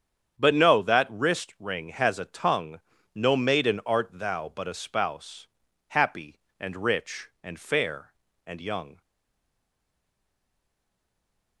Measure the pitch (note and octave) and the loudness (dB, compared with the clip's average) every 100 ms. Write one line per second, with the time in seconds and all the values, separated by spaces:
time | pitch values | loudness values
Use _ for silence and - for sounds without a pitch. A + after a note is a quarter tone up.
0 | _ _ _ _ C#3+ D3 E3 A#2+ F#2+ A#2+ | _ _ _ _ 4 6 6 6 6 4
1 | C3+ G#2+ D3 F3 - _ G2 F2+ D#2+ - | 4 -2 -2 -2 -6 _ -8 -8 -8 0
2 | B2 F#2+ F2+ - F3+ B2 D#2 D#2 _ _ | 0 0 -10 -2 -2 -2 -4 -16 _ _
3 | _ G#2+ B2 C3+ B2+ C#3+ B2+ G#2 A#2+ A2+ | _ -2 2 2 2 2 2 -2 0 0
4 | A2+ F2+ G#2 F2 D#2 - F2+ - - A2 | -2 -8 -6 -6 -8 -8 -10 -10 -6 -2
5 | F#2 D2 - - - _ _ _ _ D3+ | -2 -4 -16 -20 -20 _ _ _ _ 0
6 | C#3 - D2+ _ _ _ G2 F2+ A2+ F#2+ | 0 -2 -16 _ _ _ -10 -6 -2 -2
7 | - - - _ G2 G#2+ - D3+ G2 C#2+ | -4 -14 -16 _ -16 -14 -4 -2 -2 -8
8 | - _ _ _ - E2+ F2+ G2+ D2 D2 | -16 _ _ _ -16 -12 -8 -8 -8 -20
9 | _ _ _ _ _ _ _ _ _ _ | _ _ _ _ _ _ _ _ _ _
10 | _ _ _ _ _ _ _ _ _ _ | _ _ _ _ _ _ _ _ _ _
11 | _ _ _ _ _ _ | _ _ _ _ _ _